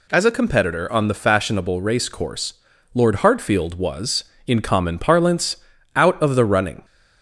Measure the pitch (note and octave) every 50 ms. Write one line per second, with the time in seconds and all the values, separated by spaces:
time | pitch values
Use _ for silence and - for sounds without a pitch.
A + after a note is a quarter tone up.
0 | _ _ - F3 G3 A3+ - - - - - A#2 F#2 F2 E2 E2 E2+ - A2+ A2+
1 | G#2+ G#2 G2+ - - A2+ G#2+ G#2 - - A2+ G2 F2 F#2+ F2+ F2+ F#2 G#2+ A#2+ B2
2 | - - - - - C2 - - - - - _ _ _ _ _ _ _ - B2
3 | A#2+ A2+ G#2 - - G3+ C4 A3+ - - G#2 F2+ D#2+ E2+ F2 F2 F#2 E2+ C#2+ D2+
4 | G2+ - - - - _ _ _ _ - B2 A2+ - - - F#2+ F2 E2+ E2+ E2+
5 | - - D#3+ F3 E3+ F3 F3 E3+ - - - _ _ _ _ _ _ _ _ C3
6 | D#3 F3+ F3 - D#3 C#3+ C3 B2+ A#2 G2+ G2+ F#2 F#2+ E2+ - - _ _ _ _
7 | _ _ _ _